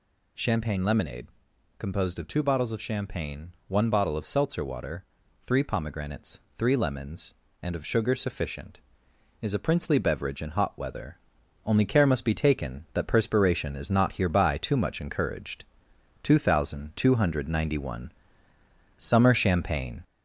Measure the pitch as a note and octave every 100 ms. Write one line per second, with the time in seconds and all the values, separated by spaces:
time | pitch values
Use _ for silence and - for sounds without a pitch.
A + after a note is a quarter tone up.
0 | _ _ _ - - A2+ A2+ F#2+ F#2+ A2
1 | D2+ B1 - _ _ _ _ _ G2+ G2
2 | F#2 F2 D#2+ D3+ C#3 C3 B2 A2 - G#2
3 | G2 F#2 D2 D2 E2 - _ F#2+ A2+ G#2+
4 | F#2 D#2 - C#3 C#3+ - C#2 B1+ C2 F2
5 | _ _ _ _ - B2+ C#3 F#2 D2+ D2+
6 | D2 D2 - - _ - A#2 C3 E2 C#2
7 | C#2 E2 - _ _ _ F2 E2+ - A#2
8 | A2+ B2 - - - - - - _ _
9 | _ _ _ _ G#2+ G2 - E3+ - C#3+
10 | F2+ D2+ C#2 C#2+ D#2 F2+ G2+ - C2+ -
11 | A1+ - _ _ _ _ - G#2+ G#2 D3
12 | C#3 B2+ - G#2 D3 C3+ C2+ C2 - -
13 | - A#2 - G#2+ F#2+ F2 D2 C#2 D#2 G2
14 | F#2+ - F2+ G2 F2 C#2+ - C#3 E2+ -
15 | C#2+ - D2 - - - - _ _ _
16 | _ _ - D3+ - D#2 C#2+ C#2+ D2+ -
17 | C3 A#2+ F#2+ D2+ C#2+ D#2+ D#2+ D2+ C2+ A#1
18 | B1 _ _ _ _ _ _ _ _ -
19 | - A#2 B2 A#2+ G#2 F2+ - D2+ C2 A#1
20 | - _